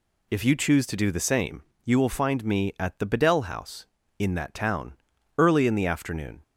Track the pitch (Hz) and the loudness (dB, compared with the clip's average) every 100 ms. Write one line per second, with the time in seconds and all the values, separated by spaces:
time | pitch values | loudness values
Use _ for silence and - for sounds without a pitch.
0 | _ _ _ 104 113 147 - 143 127 98 | _ _ _ -2 2 2 4 2 2 -2
1 | 104 85 - 135 95 - _ _ - 123 | 0 0 0 0 -2 -8 _ _ 0 2
2 | 131 - 139 135 110 101 98 - 92 _ | 2 0 -2 -2 0 0 0 -2 -6 _
3 | 104 113 151 170 92 57 - - - _ | -4 2 4 2 -2 -10 -12 -18 -20 _
4 | _ _ 98 90 73 - 107 90 60 - | _ _ -2 -2 -4 -4 -2 -2 -6 -16
5 | _ _ _ - 165 156 127 107 92 82 | _ _ _ 2 4 4 2 2 0 -2
6 | - 80 69 55 _ | -4 -8 -8 -14 _